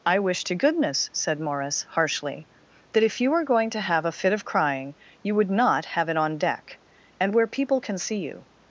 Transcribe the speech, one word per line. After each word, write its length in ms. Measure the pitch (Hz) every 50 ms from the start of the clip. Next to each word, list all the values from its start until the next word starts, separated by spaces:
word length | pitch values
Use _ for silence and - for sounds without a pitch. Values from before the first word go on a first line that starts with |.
| _
"I 140 | 170 180
wish 260 | 202 202 185 180 - -
to 100 | - 180
goodness," 560 | 175 - 294 320 349 262 151 139 - - - -
said 260 | - - 180 151 147
Morris, 440 | 160 151 143 139 139 143 143 - - -
harshly, 560 | - 165 160 147 - - - 143 135 151 160 _ _ - _ _ - - _ _ -
"that 100 | - 220
if 180 | 220 - -
you 80 | 240 262
were 140 | 302 339 320
going 260 | 277 247 226 226 226
to 120 | 220 214
have 220 | 190 180 170 160 151
a 80 | 165
fit 220 | - - - 190 202
of 100 | 208 -
crying 520 | - - 196 156 147 139 135 135 139 147 _ - - - _
you 140 | - 202 214
would 160 | 208 208 185
not 340 | 196 208 254 220 147 143 -
have 240 | - - 175 165 160
it 80 | 160
on 220 | 160 156 156 156 147
deck, 400 | 180 165 117 - _ - - - _ _ _ - - _ _ _
and 160 | 185 202 220
where 100 | 233 226
people 340 | 220 - - 277 - 269 262
can 180 | 254 - 202 180
see 180 | - - 220
you." 280 | 208 175 135 - - - _ _ _ _ _